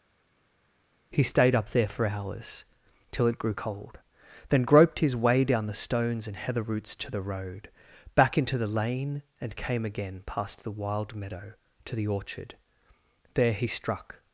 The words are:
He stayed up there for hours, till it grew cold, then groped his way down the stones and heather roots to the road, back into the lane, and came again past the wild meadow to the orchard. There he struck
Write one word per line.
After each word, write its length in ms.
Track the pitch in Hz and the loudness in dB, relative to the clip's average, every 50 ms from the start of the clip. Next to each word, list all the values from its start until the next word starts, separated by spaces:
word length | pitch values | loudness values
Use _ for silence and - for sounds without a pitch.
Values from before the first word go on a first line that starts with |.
| _ _ _ _ _ _ _ _ _ _ _ _ _ _ _ _ _ _ _ _ _ _ | _ _ _ _ _ _ _ _ _ _ _ _ _ _ _ _ _ _ _ _ _ _
He 100 | - - | 0 2
stayed 320 | 135 - - 151 127 127 123 | 2 4 6 6 4 6 4
up 140 | 117 104 - | 2 0 2
there 180 | - 127 110 104 | 0 0 0 0
for 180 | - - 117 | -2 -2 -2
hours, 580 | 101 104 101 101 98 98 104 - - - - - _ _ _ _ _ _ _ _ _ | -2 -2 -4 -6 -8 -8 -10 -10 -10 -12 -12 -14 _ _ _ _ _ _ _ _ _
till 160 | - - 123 | -2 2 2
it 120 | 120 117 - | 2 2 0
grew 140 | - 113 | -2 -2
cold, 480 | 104 - - 113 101 101 104 113 - - _ _ _ _ - - - - - - | -2 -2 -6 -8 -8 -8 -12 -14 -16 -20 _ _ _ _ -20 -20 -20 -20 -2 2
then 120 | 143 131 | 2 2
groped 380 | 123 - 139 147 170 165 - - | 6 8 10 10 10 8 6 0
his 160 | 165 143 123 | 0 0 0
way 280 | 117 113 120 123 131 135 | 2 2 4 4 4 4
down 220 | 123 127 110 107 | 2 2 0 0
the 80 | 104 104 | -4 -4
stones 540 | - - - 127 117 117 120 117 113 110 113 | -6 -4 -2 -2 0 0 0 -2 -4 -6 -8
and 80 | 101 | -10
heather 260 | - - - 117 120 | -6 -6 -4 -2 -2
roots 320 | 107 113 110 107 - - - | -2 -2 -4 -4 -4 -6 -8
to 140 | - - - | -8 -8 -6
the 100 | - 104 | -6 -6
road, 480 | 92 98 95 95 95 92 92 98 - - _ _ - - - - - - _ | -4 -4 -6 -6 -6 -8 -10 -12 -16 -20 _ _ -20 -20 -20 -20 -20 0 _
back 240 | - 131 127 - 160 | 4 4 6 4 0
into 200 | 131 - 135 120 | 0 0 0 -2
the 100 | 113 104 | -2 0
lane, 560 | 107 110 107 117 127 127 139 143 143 143 - _ _ _ | 0 -2 -2 -2 -4 -4 -4 -4 -6 -8 -10 _ _ _
and 160 | 131 113 - | -10 -8 -8
came 280 | - - - 123 117 113 | -8 -4 -4 -2 -2 -2
again 380 | 107 101 - 101 95 95 95 - | -4 -4 -6 -8 -8 -10 -10 -12
past 360 | - - - 104 - - - | -6 -6 -4 -4 -4 -6 -8
the 100 | - 113 | -8 -8
wild 440 | 101 104 101 101 104 104 107 104 110 | -6 -4 -4 -2 -2 -2 -4 -4 -6
meadow 380 | 107 98 95 95 87 98 104 - _ _ _ _ _ _ | -8 -8 -8 -8 -10 -12 -14 -18 _ _ _ _ _ _
to 100 | - - | -6 -4
the 100 | 113 104 | -2 -2
orchard. 480 | 107 101 98 101 - - - 92 - - _ _ _ _ _ _ _ _ _ _ _ _ _ _ _ _ | 0 -2 -2 -4 -6 -10 -10 -12 -14 -16 _ _ _ _ _ _ _ _ _ _ _ _ _ _ _ _
There 200 | - 123 117 110 | 2 2 2 2
he 120 | - - | 0 -2
struck 540 | 107 - - - - 101 - - - - - _ _ | -2 -2 -4 -2 -4 -6 -6 -8 -18 -20 -20 _ _